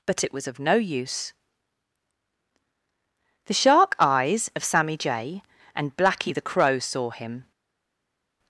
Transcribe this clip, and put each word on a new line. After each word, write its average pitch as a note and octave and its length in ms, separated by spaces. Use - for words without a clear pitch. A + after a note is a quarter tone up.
But - 180
it - 100
was C3+ 140
of B2+ 120
no D3+ 160
use. D#3 580
The - 80
shark D#4 460
eyes C#3+ 560
of D#3 80
Sammy D#3 340
Jay C#3 440
and D3 200
Blacky F3+ 400
the - 80
Crow C#3 380
saw B2 300
him. A#2 360